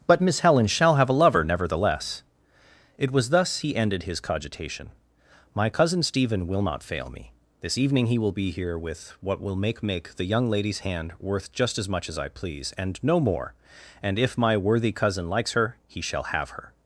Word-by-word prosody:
"But 175 0 +7
Miss 185 -2 +3
Helen 140 -11 +6
shall 160 +11 +6
have 135 -2 +5
a 130 +2 +3
lover, 165 - +7
nevertheless." 85 +2 -1 0.7
It 140 -2 -1
was 135 -3 +2
thus 180 +3 +3
he 150 -2 -3
ended 105 -6 0
his 85 -4 -5
cogitation. - - -7 0.6
"My 105 +1 +1
cousin 170 +7 +2
Stephen 125 - +1
will 95 +2 -2
not 100 - -3
fail 65 -1 -7
me. - - -17 0.3
This - - -2
evening 135 -2 +3
he 120 +1 +2
will 105 -3 +1
be 100 -2 -3
here 85 -2 -5
with 80 -1 -10
what 95 0 -4
will 100 -1 -5
make 105 +5 -3
make 95 -5 -4
the 90 - -4
young 115 +5 +1
lady's 105 -1 -1
hand 85 -3 -6
worth 100 0 -5
just 125 -1 0
as 110 -4 -3
much 90 -3 -4
as - - -8
I - - -4
please, 70 -1 -8
and 95 -1 -5
no 165 +6 +4
more: 135 -7 -1 0.5
and 100 0 -2
if 125 +1 +1
my 115 -2 +4
worthy 110 +3 +2
cousin 95 -5 -1
likes 115 +6 0
her, 115 -1 +1
he - - -11
shall - - -3
have - - -3
her." - - -15
105 Hz, 205 wpm, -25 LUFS, 95-130 Hz, 0.7 s, But